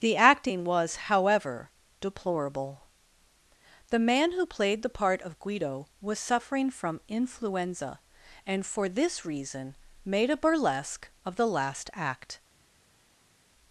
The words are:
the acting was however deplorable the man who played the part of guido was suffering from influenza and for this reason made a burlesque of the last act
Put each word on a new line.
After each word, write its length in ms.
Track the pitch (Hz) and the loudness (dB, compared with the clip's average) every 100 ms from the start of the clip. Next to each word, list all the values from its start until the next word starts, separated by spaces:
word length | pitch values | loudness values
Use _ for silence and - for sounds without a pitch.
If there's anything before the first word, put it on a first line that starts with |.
the 160 | 226 185 | 2 8
acting 460 | 240 277 254 185 | 8 8 2 -2
was 320 | 175 175 165 - - | 2 2 2 -4 2
however 580 | 202 190 208 143 117 - _ _ _ | 4 6 2 0 -8 -12 _ _ _
deplorable 880 | 196 - 185 165 143 139 135 139 - _ _ _ _ _ _ _ - - _ | -8 -4 -2 -2 -2 -4 -6 -10 -20 _ _ _ _ _ _ _ -20 -20 _
the 100 | 233 | 2
man 320 | 226 254 330 | 4 4 2
who 160 | 359 359 | 0 -4
played 340 | - 202 214 | 0 0 0
the 80 | 233 | -4
part 320 | - 196 185 | 0 0 0
of 160 | 185 160 | -4 -10
guido 500 | 196 208 147 135 151 _ | -8 -4 -4 -4 -12 _
was 160 | 202 214 | -6 -6
suffering 540 | - 240 - 277 269 | 0 -2 0 -2 -2
from 320 | - - 160 - | -2 -6 -6 -6
influenza 920 | 220 247 - 220 190 180 175 135 139 _ - - - - | -4 -4 -4 -4 -2 -2 -4 -8 -10 _ -20 -20 -14 -4
and 180 | 190 | -4
for 220 | 190 - 196 | -2 -2 -2
this 380 | 190 339 - | 2 0 0
reason 500 | 175 147 135 135 131 139 - - | -6 -6 -6 -8 -10 -14 -20 -14
made 260 | 196 196 254 | -2 0 2
a 60 | 294 | 2
burlesque 720 | 311 320 202 131 - - - _ | 2 4 2 0 -6 -12 -16 _
of 100 | 190 | -8
the 120 | 180 233 | 0 0
last 440 | 165 135 135 - | 2 -2 -6 -12
act 460 | 196 147 127 - - _ _ _ _ _ _ _ _ _ _ _ _ _ | -6 -6 -6 -12 -18 _ _ _ _ _ _ _ _ _ _ _ _ _